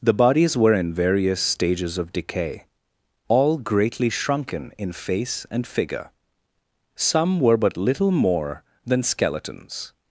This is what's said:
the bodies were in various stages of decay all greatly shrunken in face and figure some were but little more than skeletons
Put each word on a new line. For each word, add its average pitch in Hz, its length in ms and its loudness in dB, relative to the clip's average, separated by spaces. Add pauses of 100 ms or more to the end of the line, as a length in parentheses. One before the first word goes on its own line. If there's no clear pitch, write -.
the 110 140 4
bodies 143 400 4
were 110 160 6
in 87 220 0
various 95 440 2
stages 87 600 -2
of 85 120 -6
decay - 540 -6 (640)
all 143 320 2
greatly 113 500 0
shrunken 113 720 -4
in 92 140 -6
face - 580 -6
and 120 160 -4
figure 73 420 -4 (880)
some 175 440 0
were 117 180 6
but 110 200 0
little 131 320 0
more 90 540 0 (200)
than 127 200 0
skeletons - 920 -4 (160)